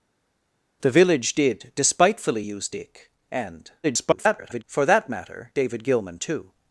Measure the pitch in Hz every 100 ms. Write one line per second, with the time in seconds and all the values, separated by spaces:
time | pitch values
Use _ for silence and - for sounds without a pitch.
0 | _ _ _ _ _ _ _ _ 135 147
1 | 185 151 113 - 139 104 - - 139 -
2 | 180 220 - 113 104 101 - 101 - -
3 | _ _ _ 131 101 82 - _ 156 120
4 | - - 220 208 - 120 - - 139 214
5 | - 104 85 90 113 - 127 113 135 123
6 | 95 87 - 143 90 _ _